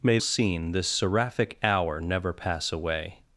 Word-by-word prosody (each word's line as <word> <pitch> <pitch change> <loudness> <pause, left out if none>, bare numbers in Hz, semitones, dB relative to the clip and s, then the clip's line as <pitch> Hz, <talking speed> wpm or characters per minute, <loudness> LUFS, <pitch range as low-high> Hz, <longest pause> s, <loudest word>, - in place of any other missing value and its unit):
May 115 -3 +6
scene, 85 -9 +1
this 90 0 0
seraphic 115 +3 +1
hour, 90 -7 +2
never 90 +1 -2
pass 85 -2 -3
away. 80 -1 -4
90 Hz, 145 wpm, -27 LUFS, 85-105 Hz, -, May